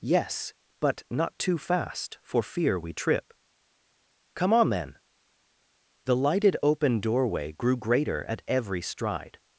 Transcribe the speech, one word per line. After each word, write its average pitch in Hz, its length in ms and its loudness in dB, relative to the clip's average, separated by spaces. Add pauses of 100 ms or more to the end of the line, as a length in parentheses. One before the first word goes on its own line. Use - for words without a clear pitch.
"Yes, - 540 -2 (240)
but 139 320 0
not 135 260 -2
too 175 220 -2
fast, - 640 -4
for - 180 0
fear 117 380 -2
we 82 120 -6
trip.' - 420 -2 (1000)
"Come 185 180 0
on, 220 200 4
then!" 76 260 -4 (1080)
The 127 100 2
lighted 156 460 2
open 143 400 2
doorway 104 500 0
grew 123 240 0
greater 110 480 0
at - 240 -6
every 107 320 -2
stride. 87 600 -6 (180)